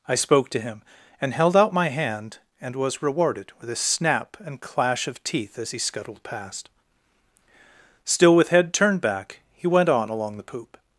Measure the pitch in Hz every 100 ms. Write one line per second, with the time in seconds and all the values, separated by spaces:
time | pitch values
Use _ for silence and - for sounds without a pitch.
0 | - 127 - 139 127 117 113 107 _ -
1 | _ _ 135 120 165 190 208 180 165 151
2 | 139 107 107 - _ _ 135 127 135 -
3 | 147 143 165 101 98 - 117 117 - -
4 | 165 123 - - 170 139 - - 123 123
5 | - 123 - 156 104 - 110 117 - 107
6 | 104 101 - 110 98 - - _ _ _
7 | _ _ _ _ _ _ _ _ _ _
8 | - - 175 170 160 175 170 - 208 190
9 | 110 98 95 - _ _ 175 180 170 127
10 | 107 110 107 104 - 127 113 - _